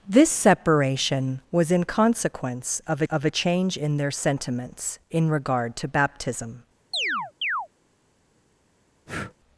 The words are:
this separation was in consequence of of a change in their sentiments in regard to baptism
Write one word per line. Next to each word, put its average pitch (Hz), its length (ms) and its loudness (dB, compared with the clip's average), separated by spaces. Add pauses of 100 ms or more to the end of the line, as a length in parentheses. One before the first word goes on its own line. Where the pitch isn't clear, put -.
this 208 240 6
separation 135 1080 2 (100)
was 170 200 2
in 180 120 4
consequence 156 1040 -2
of 156 240 -2
of 151 160 -2
a 156 40 4
change 180 460 0
in 147 220 0
their 143 120 0
sentiments 131 880 -4 (120)
in 160 180 2
regard 131 480 -2
to 151 120 -6
baptism 120 760 -4 (3000)